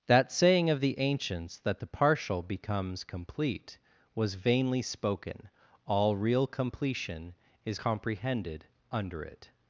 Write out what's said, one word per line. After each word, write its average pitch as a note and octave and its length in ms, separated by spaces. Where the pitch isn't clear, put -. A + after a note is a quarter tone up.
That B2+ 240
saying F3 380
of C#3+ 120
the C3+ 180
ancients C3 600
that G2+ 200
'the G2+ 80
partial C#3+ 540
becomes F#2+ 600
complete' G2 760
was G#2+ 200
vainly B2+ 460
spoken: - 680
all G#2 300
real A#2+ 320
completion A#2 880
is G#2+ 140
comprehended G#2+ 920
under F2+ 320
it. - 260